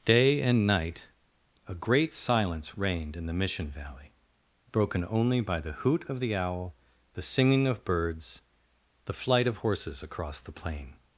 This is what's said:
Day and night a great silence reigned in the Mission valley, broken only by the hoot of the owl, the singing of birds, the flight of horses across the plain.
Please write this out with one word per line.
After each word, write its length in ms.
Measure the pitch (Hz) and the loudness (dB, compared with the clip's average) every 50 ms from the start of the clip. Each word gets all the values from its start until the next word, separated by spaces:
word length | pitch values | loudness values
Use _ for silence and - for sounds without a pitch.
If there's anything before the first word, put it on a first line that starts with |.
| _ | _
Day 380 | - 113 120 127 135 143 143 | 6 6 6 6 6 4 4
and 240 | 131 127 123 117 104 | 2 4 4 4 6
night 440 | 101 101 90 80 82 82 - - - _ _ _ _ _ _ _ _ _ _ _ | 4 4 4 2 -2 -6 -10 -18 -20 _ _ _ _ _ _ _ _ _ _ _
a 80 | - 92 | -10 -10
great 360 | 82 - 107 123 143 160 156 | -6 0 2 4 4 2 0
silence 640 | - - - - 120 113 104 90 85 80 76 - - | -4 -6 0 2 2 2 2 2 -2 -4 -6 -8 -6
reigned 400 | 98 98 98 90 85 78 76 76 | -2 0 0 0 -2 -4 -6 -6
in 120 | 87 82 | -6 -4
the 60 | 82 82 | -4 -2
Mission 340 | 90 95 92 - - 85 | 0 0 -2 -2 -4 -6
valley, 460 | 71 69 71 71 71 69 67 71 - _ _ _ _ _ _ _ _ _ _ _ _ | -6 -8 -10 -10 -12 -12 -14 -18 -20 _ _ _ _ _ _ _ _ _ _ _ _
broken 340 | - 110 104 101 - 92 90 | 2 2 2 2 0 -4 -2
only 340 | - 110 113 117 123 127 123 | 0 0 2 2 2 2 0
by 180 | 107 95 90 82 | 0 0 -2 -2
the 140 | 76 78 76 | -4 -6 -10
hoot 360 | - - 123 151 170 - - | -2 0 0 0 0 -2 -6
of 100 | 139 127 | -6 -4
the 160 | 127 113 104 | -2 -2 0
owl, 380 | 95 90 90 90 90 90 90 - _ _ _ _ _ _ _ _ | 0 0 -2 -2 -4 -6 -10 -12 _ _ _ _ _ _ _ _
the 80 | - | -8
singing 460 | - - - - 131 131 135 135 135 | -6 -2 2 4 4 6 6 4 2
of 180 | 131 120 - - | 0 -2 -2 -2
birds, 560 | - 90 85 85 85 82 80 78 - - - _ _ _ _ _ _ _ _ _ _ _ _ _ | 0 0 2 0 0 -2 -6 -10 -12 -14 -16 _ _ _ _ _ _ _ _ _ _ _ _ _
the 80 | - - | -8 -8
flight 320 | - - 127 127 123 123 | -6 0 2 4 4 4
of 120 | 123 110 | 2 0
horses 460 | 92 - 110 101 - - 78 73 - | 0 0 0 0 0 -2 -8 -8 -10
across 380 | - 78 - - 82 73 71 - | -12 -10 -8 -8 -6 -6 -8 -10
the 140 | - - | -12 -14
plain. 400 | 73 - - 82 78 73 69 64 - _ _ _ _ | -16 -8 -8 -6 -6 -6 -10 -14 -16 _ _ _ _